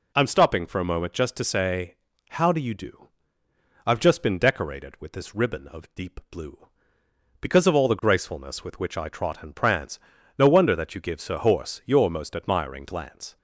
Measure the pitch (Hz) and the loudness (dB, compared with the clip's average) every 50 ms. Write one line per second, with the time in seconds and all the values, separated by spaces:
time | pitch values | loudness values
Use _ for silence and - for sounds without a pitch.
0 | _ _ _ 143 143 127 - 196 175 147 - 95 85 - - 98 90 87 85 85 | _ _ _ 2 2 4 6 6 6 6 4 -2 -4 -2 -4 -2 0 0 0 0
1 | 87 87 - - 127 123 - - 123 - - 101 95 92 90 90 90 90 _ _ | -2 -4 -2 -2 -2 -2 -2 -4 -4 -2 0 0 0 0 -2 -4 -6 -8 _ _
2 | _ _ _ _ _ _ - - 160 175 175 160 135 120 107 - 92 - - _ | _ _ _ _ _ _ -4 0 2 2 2 0 -2 -4 -6 -8 -10 -14 -14 _
3 | - _ _ _ _ _ _ _ _ _ _ _ _ _ _ _ _ 113 117 110 | -20 _ _ _ _ _ _ _ _ _ _ _ _ _ _ _ _ -2 -2 4
4 | - 175 - - - 117 95 87 117 131 - - 90 73 69 69 67 67 - _ | 4 4 4 4 0 -2 0 2 2 2 2 0 -8 -8 -8 -12 -14 -16 -16 _
5 | - 78 - 95 85 - - 101 117 113 98 71 67 69 - 80 - _ _ - | -18 -12 -12 -12 -12 -8 -2 -2 -2 -2 -2 -8 -10 -14 -16 -16 -16 _ _ -12
6 | 92 92 _ - - _ - 85 78 71 - _ - _ _ _ _ _ _ _ | -12 -10 _ -16 -18 _ -12 -12 -12 -12 -14 _ -20 _ _ _ _ _ _ _
7 | _ _ _ _ _ _ _ _ - - - 180 175 185 156 143 135 123 113 92 | _ _ _ _ _ _ _ _ -6 2 2 4 4 4 2 4 2 2 0 0
8 | - 110 98 92 - - 90 73 67 69 - - - 90 - - 92 87 - 87 | 2 2 2 2 0 -6 -10 -12 -10 -12 -14 -12 -12 -12 -8 -8 -8 -6 -6 -8
9 | 78 78 - - 95 82 78 - - 78 - - - 117 101 80 69 - - - | -8 -10 -8 -6 -6 -6 -6 -8 -14 -18 -8 -2 0 0 0 0 -4 -10 -16 -20
10 | _ _ _ _ _ _ _ - 135 143 156 185 185 127 90 80 80 - - 98 | _ _ _ _ _ _ _ 4 6 6 8 6 6 4 2 0 -2 -6 -8 -10
11 | - 87 82 - - - 90 76 - 117 98 71 62 - - - _ - 131 143 | -8 -8 -8 -8 -8 -8 -8 0 4 4 2 2 0 -10 -12 -12 _ 2 4 4
12 | 113 87 85 80 76 - - 82 - - 98 87 76 65 67 69 69 - - 85 | 4 2 0 -4 -8 -6 -8 -6 -2 0 0 0 -2 -4 -10 -14 -12 -8 -8 -8
13 | 73 - - _ - - _ _ | -8 -10 -16 _ -18 -18 _ _